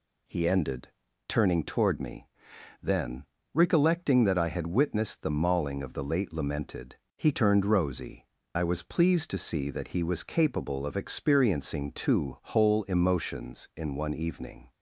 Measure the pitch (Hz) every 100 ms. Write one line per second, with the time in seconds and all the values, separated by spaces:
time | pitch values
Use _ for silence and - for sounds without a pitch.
0 | _ _ _ 85 82 95 73 64 - _
1 | _ _ - - 101 85 78 - 104 76
2 | 64 55 - _ - - - - 80 95
3 | 65 64 - _ _ 147 175 156 147 170
4 | - 127 104 90 85 85 82 95 147 107
5 | 110 - 78 76 87 90 73 69 67 65
6 | 71 82 101 78 71 73 71 62 62 -
7 | _ _ 156 - 107 101 98 104 73 64
8 | 62 57 _ _ _ 87 87 90 - -
9 | 180 175 - 95 - 78 69 71 69 90
10 | 85 85 - - 156 98 71 69 71 98
11 | - - - 143 123 76 - 76 71 -
12 | - 110 69 - - 110 107 107 101 90
13 | 90 92 - 64 60 - - - 78 69
14 | 76 73 82 - 62 57 62 _